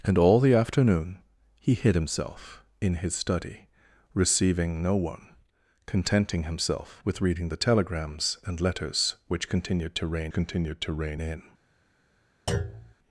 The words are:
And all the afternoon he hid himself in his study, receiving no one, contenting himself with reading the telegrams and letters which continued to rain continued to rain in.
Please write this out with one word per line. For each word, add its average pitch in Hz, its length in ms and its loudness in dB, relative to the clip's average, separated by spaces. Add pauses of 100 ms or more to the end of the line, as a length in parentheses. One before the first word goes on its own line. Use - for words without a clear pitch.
And 95 140 2
all 90 220 8
the 131 160 6
afternoon 98 640 2 (380)
he 131 160 2
hid 107 180 2
himself - 680 -4 (180)
in 92 140 0
his 82 180 -4
study, - 540 -4 (480)
receiving 87 640 2
no 90 140 0
one, - 400 -4 (500)
contenting 98 580 0
himself - 640 -6
with - 160 -4
reading 87 280 0
the 80 80 -6
telegrams 85 840 0
and 85 160 -6
letters - 580 -2 (100)
which - 220 -4
continued 87 460 -2
to - 120 -4
rain 80 260 -4
continued 82 480 -2
to 80 120 -4
rain 78 280 -4
in. 82 280 -8 (1600)